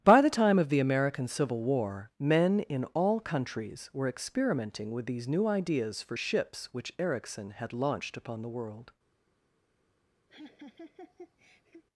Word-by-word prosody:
By 215 +6 +12
the 300 +2 +5
time 215 -6 +6
of 170 -5 +3
the 145 -1 +4
American 135 0 +1
Civil 125 -3 -1
War 110 -5 -2
men 165 +8 +4
in 135 -8 -4
all 200 +7 +3
countries 125 - -6
were 135 -1 -2
experimenting 125 - -3
with 120 0 -5
these 120 0 -6
new 170 +10 +2
ideas 170 - -1
for - - -8
ships - - -3
which 125 -1 -8
Ericsson 110 - -4
had 115 +3 -10
launched 140 +4 -2
upon 115 -3 -10
the 120 +1 -9
world. 115 0 -10
135 Hz, 135 wpm, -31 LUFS, 115-175 Hz, -, By